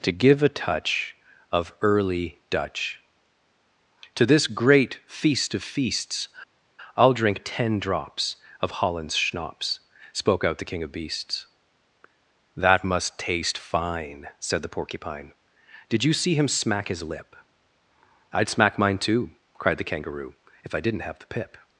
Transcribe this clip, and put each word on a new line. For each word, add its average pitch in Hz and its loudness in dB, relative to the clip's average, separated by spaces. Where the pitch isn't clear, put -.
"To - 0
give 131 6
a 147 6
touch - -2
Of 87 -2
early 95 0
Dutch - -4
To 123 6
this 147 6
great 120 4
feast - 0
of 101 -4
feasts, - -4
I'll 127 8
drink 110 2
ten 110 0
drops 90 -4
Of 92 -2
Holland's 82 -2
schnapps," - -4
Spoke - 0
out 82 0
the - -10
King 87 -6
of 73 -8
Beasts. - -8
"That 92 6
must 90 0
taste 85 -4
fine," 82 -6
Said 85 -4
the 80 -10
Porcupine, 76 -10
"Did 113 0
you 156 4
see 170 0
him 143 2
smack 101 -2
his 87 -6
lip?" 78 -10
"I'd - 2
smack 104 2
mine, 98 0
too," 107 -2
Cried 85 0
the - -6
Kangaroo, 71 -8
"If - -10
I 80 -4
didn't 85 -4
have 78 -10
the - -20
pip." - -10